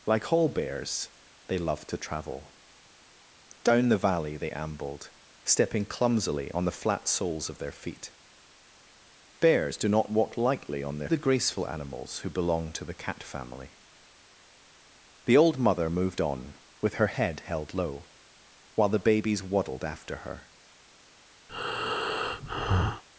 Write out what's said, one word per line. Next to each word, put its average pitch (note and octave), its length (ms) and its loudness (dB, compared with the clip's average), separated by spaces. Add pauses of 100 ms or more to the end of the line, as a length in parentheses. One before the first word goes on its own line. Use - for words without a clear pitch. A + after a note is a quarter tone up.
Like A2 280 2
all E3 160 4
bears C#2 600 -4 (380)
they F#2+ 100 0
loved D#2+ 320 -2
to - 80 -4
travel. C#2+ 580 -8 (1080)
Down A#2+ 260 6
the A2+ 80 6
valley E2+ 400 0
they D#2 140 -4
ambled, D2 600 -8 (320)
stepping G#2+ 420 2
clumsily F#2+ 680 0
on F2 140 0
the F2 60 2
flat - 360 -2
soles D#2+ 420 -2
of D2+ 100 -10
their C#2+ 120 -6
feet. - 400 -12 (1300)
Bears G#2+ 380 4
do - 120 2
not G#2+ 220 4
walk G#2+ 260 2
lightly A#2 460 -2
on C#2+ 140 -4
their D2 120 -4
the E3 100 2
graceful C3 520 0
animals C#2 500 -8
who F#2+ 100 -6
belong E2 440 0
to - 120 -8
the E2 80 -8
cat - 300 -8
family. C2 540 -12 (1500)
The A#2 120 8
old D#3 200 6
mother A2 320 4
moved F2+ 320 0
on C#2 340 -4 (260)
with G#2+ 140 0
her G#2+ 120 4
head F#2+ 340 -2
held D#2 320 -6
low, D#2+ 340 -4 (680)
while G#2 140 4
the G#2 100 2
babies G#2+ 440 2
waddled F#2 400 -2
after D2+ 340 -8
her. - 320 -12 (2750)